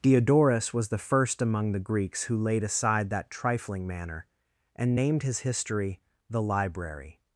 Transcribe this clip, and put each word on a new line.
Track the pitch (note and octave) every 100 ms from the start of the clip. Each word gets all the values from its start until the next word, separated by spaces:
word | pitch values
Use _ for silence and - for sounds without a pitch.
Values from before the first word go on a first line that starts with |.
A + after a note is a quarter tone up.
Diodorus | C3 C3 A#2+ D3 C#3+ A2+ -
was | A#2+ G#2+
the | A2
first | - C3+ B2+ -
among | A#2 G#2+ G#2+
the | G2+
Greeks | F#2+ G#2+ F#2+ -
who | -
laid | A2+ A2 A2
aside | G#2 - A2+ A2 G2+
that | G2+ -
trifling | - B2 A#2+ - F#2+
manner | F#2 F2+ E2+ E2 - _ _ _ _
and | - B2
named | B2 C#3 D#3
his | C3+ A#2+
history | B2+ A#2+ - G#2+ G2 F#2 _ _ _
The | A2+
Library. | G#2+ G2 G2 F2 E2 D2 C#2+ - _